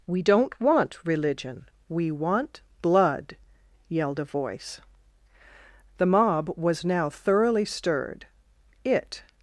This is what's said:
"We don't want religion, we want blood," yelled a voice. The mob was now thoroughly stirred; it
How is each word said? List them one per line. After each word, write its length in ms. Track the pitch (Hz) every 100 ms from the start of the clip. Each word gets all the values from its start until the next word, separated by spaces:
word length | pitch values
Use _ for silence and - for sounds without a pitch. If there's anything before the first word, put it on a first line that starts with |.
| -
"We 160 | 180
don't 360 | 180 202 269 -
want 440 | 247 311 135 -
religion, 600 | 165 160 151 139 127 113 - _ _
we 200 | 165 165
want 520 | 147 160 208 285 - _ _
blood," 540 | 170 185 175 135 - - - _ _ _ _
yelled 280 | 160 143 143
a 60 |
voice. 560 | 143 143 127 98 - - - _ _ _ _ _ - - - - _ -
The 80 |
mob 520 | 185 190 226 156 160 180
was 280 | 170 160
now 240 | 175 180 147
thoroughly 560 | - - 196 233 220
stirred; 600 | 208 - 175 147 - - - _ _ _ _ _
it 400 | 262 233 - - _ _